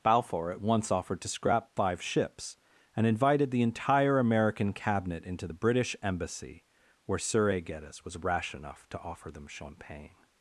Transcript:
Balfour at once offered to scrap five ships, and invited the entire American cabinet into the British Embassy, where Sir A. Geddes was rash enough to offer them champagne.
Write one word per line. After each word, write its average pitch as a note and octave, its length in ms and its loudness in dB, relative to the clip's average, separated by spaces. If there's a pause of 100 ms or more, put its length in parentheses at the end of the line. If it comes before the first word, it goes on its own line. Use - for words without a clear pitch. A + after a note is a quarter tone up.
Balfour A2 480 2
at F#2 100 -8
once G#2+ 300 2
offered F#2 300 0
to - 60 -8
scrap - 480 0
five F#2 260 0
ships, - 560 -4 (380)
and A2 120 2
invited C3+ 440 4
the B2 100 2
entire C#3 580 4
American A2 540 4
cabinet F2+ 520 -2
into F2+ 220 -8
the E2 80 -8
British A#2+ 480 0
Embassy, E2+ 640 -6 (400)
where F#2 140 -2
Sir G#2+ 300 2
A. F#2 140 2
Geddes D#2 440 -12
was E2+ 120 -12
rash E2+ 380 -2
enough C#2+ 340 -14
to F#2+ 100 -10
offer E2 320 -12
them D2 160 -16
champagne. D2+ 680 -16 (260)